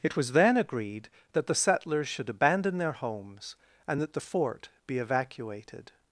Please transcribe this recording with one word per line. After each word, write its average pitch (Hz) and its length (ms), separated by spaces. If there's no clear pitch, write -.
It 165 120
was 127 160
then 202 260
agreed 107 520
that 156 140
the 160 80
settlers 151 520
should 120 220
abandon 180 480
their 170 160
homes 101 600
and 147 140
that 151 140
the 143 60
fort - 520
be 131 120
evacuated. 120 920